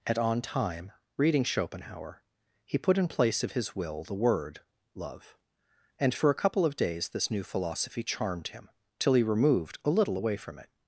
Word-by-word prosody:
At 115 - +1
on 115 0 +1
time, 100 -8 -4 0.2
reading 145 -1 +4
Schopenhauer, - - -5 0.4
he 140 - -1
put 185 +5 +3
in 185 -2 +3
place 120 -7 +2
of - - -2
his 120 -5 -3
will 80 -5 -5
the 100 - -7
word 95 -9 0 0.3
love, - - -12 0.6
and 130 -3 +2
for 150 - +4
a - - -2
couple 195 -2 +2
of 150 -3 0
days 85 -7 -1
this - - -1
new 105 -3 -2
philosophy 90 +6 -3
charmed 95 -7 -3
him, - - -15 0.3
till 135 - +3
he 125 -2 +6
removed 110 - +2
a 145 - +4
little 210 +4 +2
away 110 -3 -1
from - - -13
it. - - -18
115 Hz, 190 wpm, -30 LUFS, 95-140 Hz, 0.6 s, he